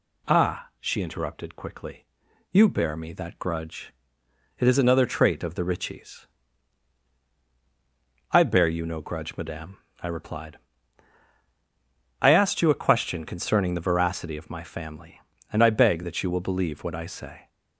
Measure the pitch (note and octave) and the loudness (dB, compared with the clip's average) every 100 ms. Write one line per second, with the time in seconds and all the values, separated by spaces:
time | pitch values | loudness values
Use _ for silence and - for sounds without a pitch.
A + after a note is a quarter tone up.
0 | _ _ - E3+ G#2 - - _ - A2 | _ _ 0 2 2 -2 -16 _ -6 -4
1 | E2+ E2+ D2+ - D#2+ - - - D#2 D2 | -4 -4 -6 -6 -12 -10 -12 -10 -12 -12
2 | _ _ _ _ _ F#3+ G#3+ A2+ D#2+ D#2 | _ _ _ _ _ 4 4 4 -2 -2
3 | D#2+ F#2 E2 - F2+ E2 D#2+ - - _ | -8 -8 -10 -6 -4 -4 -6 -12 -18 _
4 | _ _ _ _ _ _ B2 B2+ B2 C3 | _ _ _ _ _ _ 2 4 4 4
5 | B2 - A2+ E2 E2+ E2+ F2 F2 - - | 2 4 2 2 -4 -2 -2 -2 -6 -10
6 | - - _ _ _ _ _ _ _ _ | -16 -20 _ _ _ _ _ _ _ _
7 | _ _ _ _ _ _ _ _ _ _ | _ _ _ _ _ _ _ _ _ _
8 | _ _ _ E3+ D3 F#2+ E2 E2 E2 E2 | _ _ _ 2 4 4 4 0 -4 -6
9 | - E2 D#2+ - D#2+ D#2 D#2+ G2 _ _ | -6 -8 -6 -8 -8 -8 -12 -16 _ _
10 | F2 E2 - D#2 D#2 - _ _ _ _ | -6 -6 -6 -10 -10 -16 _ _ _ _
11 | _ _ _ _ _ _ _ _ _ _ | _ _ _ _ _ _ _ _ _ _
12 | _ _ C3 E3 G3+ - E3 C#3+ - A#2 | _ _ 4 4 2 2 2 2 2 2
13 | - E2 D#2+ F2+ - G#2 F#2 F2 F2 F2 | 0 -8 -6 -8 0 2 2 -2 0 2
14 | F2+ - D#2+ D#2 - E2 D#2+ - D#2 D#2 | 0 -2 -6 -8 -8 -12 -10 -10 -10 -12
15 | E2 - _ _ _ G#2+ A#2 G#2+ A#2 E2+ | -16 -20 _ _ _ 4 4 6 4 4
16 | F2 - F#2 F2+ F#2 F#2 F2 D2 F2 E2 | -4 -4 -2 -2 -2 0 -2 -2 -6 -6
17 | E2+ - C#2+ - _ _ _ | -8 -10 -14 -14 _ _ _